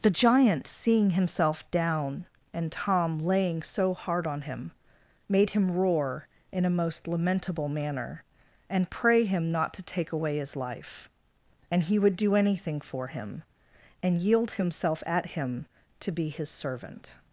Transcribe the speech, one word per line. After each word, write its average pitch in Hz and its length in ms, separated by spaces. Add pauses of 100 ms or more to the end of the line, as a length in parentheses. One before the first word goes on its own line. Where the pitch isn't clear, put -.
The 214 100
giant 233 580
seeing 220 440
himself 165 600
down, 160 560 (260)
and 165 180
Tom 170 500
laying 175 420
so 185 300
hard 175 340
on 147 160
him, 135 280 (580)
made 196 220
him 190 200
roar 160 580 (220)
in 185 140
a 180 40
most 170 380
lamentable 170 640
manner, 147 540 (460)
and 185 220
pray 233 340
him 175 260
not 165 240
to 185 80
take - 300
away 156 240
his 143 180
life - 540 (600)
and 175 120
he 202 160
would 196 180
do 202 180
anything 190 460
for 127 280
him, 107 340 (600)
and 180 140
yield 226 360
himself 175 520
at 170 220
him 135 400 (320)
to - 120
be 160 180
his 147 200
servant. - 680 (180)